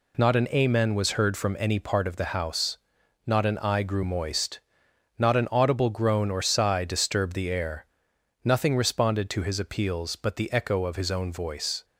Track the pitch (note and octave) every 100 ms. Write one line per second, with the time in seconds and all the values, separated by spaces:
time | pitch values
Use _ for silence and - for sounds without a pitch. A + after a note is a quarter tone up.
0 | _ - A#2+ A#2+ B2 C#3+ C3+ A#2 A2+ G2+
1 | G2 - G#2 G2 G2+ G2 G#2+ G#2 - G2+
2 | F#2 E2+ F2 F#2+ E2 - - - _ _
3 | _ _ - A2 G#2 G#2+ G#2+ G#2 G2+ G2
4 | F#2 F2+ D#2+ D2+ - - _ _ _ _
5 | _ - A#2 A#2+ A#2 A#2+ C3 B2+ B2 G#2+
6 | A2+ G#2+ G#2 F#2+ - - G#2 F#2+ F2+ F2
7 | - G2+ F#2+ F#2 F2+ F2+ D#2+ D2+ - _
8 | _ _ _ _ A#2 B2+ D#3 B2+ A#2+ -
9 | A2+ G#2+ G2+ G#2+ F#2 G2 F#2 - G2 E2+
10 | E2+ - G#2+ - A2 A#2+ - G2 F2+ F2+
11 | F2+ F#2 F#2 F2 E2+ D2+ - - _